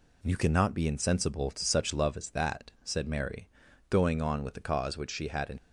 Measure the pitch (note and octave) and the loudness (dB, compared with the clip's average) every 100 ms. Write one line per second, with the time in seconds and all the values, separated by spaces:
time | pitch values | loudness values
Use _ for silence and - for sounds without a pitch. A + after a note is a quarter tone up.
0 | _ _ E2+ F#2 E2 E2+ G2 - D#2+ D2 | _ _ -2 2 4 4 4 2 -2 0
1 | - F2+ E2 D2 C#2 - - D#2+ - D2 | 0 2 0 -2 -4 -2 0 2 0 0
2 | D2+ - - - D#2 - - _ - - | 0 -2 -8 -2 -2 -4 -14 _ -6 -4
3 | D2 D2+ C2 - - _ - - _ G2 | -2 -2 -4 -6 -14 _ -20 -20 _ 4
4 | F2 D#2+ D#2 D2+ C2+ - - C#2+ C2+ D2+ | 4 2 0 -2 -4 -8 -2 0 0 -6
5 | C#2+ - D2+ D#2 C#2+ C#2 _ | -8 -6 -4 -4 -6 -8 _